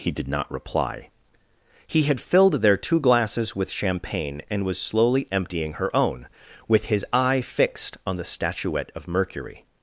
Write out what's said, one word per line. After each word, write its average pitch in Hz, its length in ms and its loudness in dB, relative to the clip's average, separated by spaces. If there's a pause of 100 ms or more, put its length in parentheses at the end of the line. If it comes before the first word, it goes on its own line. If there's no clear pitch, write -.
He - 80 0
did 73 180 -4
not 71 240 -4
reply. 64 580 -4 (760)
He 156 160 2
had 143 160 2
filled 190 340 4
their 104 220 4
two - 240 0
glasses 120 560 2
with 95 140 -2
champagne 90 800 -4
and 98 160 -2
was 92 160 -2
slowly 123 500 2
emptying 85 420 -2
her 95 220 -4
own, 76 320 0 (400)
with 110 180 4
his 104 280 0
eye 127 280 2
fixed - 580 -2 (100)
on 95 80 0
the 87 80 -4
statuette 85 720 -4
of 80 140 -10
Mercury. 73 560 -4 (180)